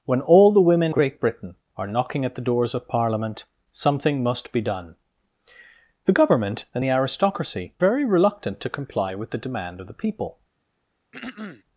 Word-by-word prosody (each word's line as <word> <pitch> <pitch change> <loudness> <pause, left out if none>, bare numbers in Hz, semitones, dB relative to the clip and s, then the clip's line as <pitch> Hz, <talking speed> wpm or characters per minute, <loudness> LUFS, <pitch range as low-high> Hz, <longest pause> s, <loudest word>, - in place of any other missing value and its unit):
When 130 0 0
all 190 +7 +8
the 205 -2 +6
women 170 -2 +3
Great 150 -2 0
Britain 95 -6 -4 0.2
are 95 - -6
knocking 125 +5 -3
at 125 - -5
the - - -9
doors 120 0 -1
of 125 0 -6
Parliament, 110 -2 -3 0.3
something 145 -1 0
must 120 0 -3
be 120 - 0
done." 90 -5 -6 1.1
The - - +4
government 120 - +2
and 125 +2 -2
the 130 - -1
aristocracy 135 - -1
very 220 +11 +2
reluctant 205 -1 +1
to - - -5
comply 100 -9 -5
with 110 +3 -10
the - - -5
demand 90 -8 -8
of 95 - -14
the - - -16
people. 215 -1 -7
130 Hz, 165 wpm, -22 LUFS, 110-170 Hz, 1.1 s, all